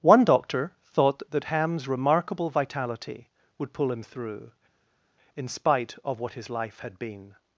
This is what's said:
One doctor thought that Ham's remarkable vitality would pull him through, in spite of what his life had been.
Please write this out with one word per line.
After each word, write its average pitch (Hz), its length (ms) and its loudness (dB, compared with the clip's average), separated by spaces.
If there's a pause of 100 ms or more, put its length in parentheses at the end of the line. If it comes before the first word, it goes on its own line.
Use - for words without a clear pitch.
One 214 220 10
doctor 139 480 2 (200)
thought 139 380 2
that 147 160 -2
Ham's 156 420 -2
remarkable 156 640 0
vitality 135 760 -6 (320)
would 143 120 -8
pull 135 200 -2
him 117 100 -6
through, 113 480 -12 (880)
in 135 100 -8
spite 127 560 -2
of 127 160 -6
what 117 140 -6
his 113 160 -14
life 113 320 -8
had 107 180 -14
been. 101 380 -12 (220)